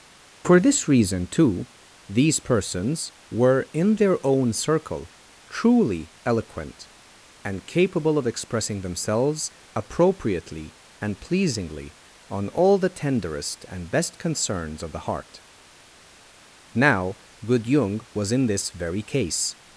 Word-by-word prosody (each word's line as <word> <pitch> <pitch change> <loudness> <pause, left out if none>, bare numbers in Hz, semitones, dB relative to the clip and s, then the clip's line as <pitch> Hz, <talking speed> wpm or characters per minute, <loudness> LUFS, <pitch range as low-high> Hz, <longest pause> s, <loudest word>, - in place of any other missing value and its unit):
For 180 0 +9
this 280 - +4
reason, 100 -10 +3
too, - - +2 0.4
these 130 +8 +4
persons 120 - -2 0.2
were, 125 +4 +3
in 195 +8 +3
their 205 -8 +2
own 135 -4 +2
circle, 155 +5 -2 0.4
truly 220 - +2
eloquent, 115 -2 -4 0.6
and 95 -3 -7
capable 170 -3 +1
of 140 -5 0
expressing 110 -3 -4
themselves 115 - -1 0.2
appropriately 100 - -1 0.3
and 105 -2 -5
pleasingly 100 - -3 0.3
on 100 +1 -5
all 190 - +5
the 185 -2 0
tenderest 110 - -4
and 90 -2 -11
best 160 - -1
concerns 90 - -3
of 80 - -10
the - - -11
heart. - - -8 1.3
Now, 95 0 +4 0.3
good 120 -1 +1
Jung 115 -7 +2
was 105 +1 -3
in 130 0 +2
this 100 -2 -1
very 90 +3 -5
case. - - -1
120 Hz, 120 wpm, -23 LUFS, 95-155 Hz, 1.3 s, For